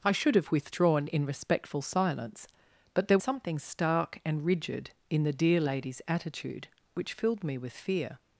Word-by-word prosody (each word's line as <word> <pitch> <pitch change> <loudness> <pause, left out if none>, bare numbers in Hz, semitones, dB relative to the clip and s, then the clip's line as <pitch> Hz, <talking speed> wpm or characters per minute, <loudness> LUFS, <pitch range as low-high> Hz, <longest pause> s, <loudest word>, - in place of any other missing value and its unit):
I 200 - +5
should 290 +9 +4
have 180 -6 +4
withdrawn 155 0 +3
in 150 -3 0
respectful 140 0 -2
silence, 155 -10 -1 0.5
but 185 +2 +2
there 195 -1 +8
something 195 - -3
stark 165 +2 -1
and 155 -1 -1
rigid 175 -2 -1 0.2
in 155 -1 +2
the 150 0 +2
dear 165 +4 +4
lady's 135 -3 -2
attitude 165 -2 -4 0.3
which - - -4
filled 225 -4 -1
me 140 -4 -2
with 125 -1 -8
fear. 180 +1 -3
165 Hz, 165 wpm, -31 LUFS, 145-185 Hz, 0.5 s, there